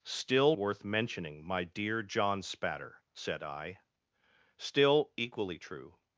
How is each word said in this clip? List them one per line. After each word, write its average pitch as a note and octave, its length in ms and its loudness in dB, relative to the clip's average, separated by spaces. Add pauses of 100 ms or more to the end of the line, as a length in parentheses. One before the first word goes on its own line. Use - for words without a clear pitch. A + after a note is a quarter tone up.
"Still C#3 520 4
worth G2+ 280 -2
mentioning, G2 600 -4
my F2+ 200 -2
dear G#2+ 400 -4
John G2+ 380 0
Spatter," - 600 -8 (100)
said - 280 -6
I; D#2 380 -10 (800)
"still, C#3+ 600 4
equally A2 400 -4
true." C#2+ 380 -14 (220)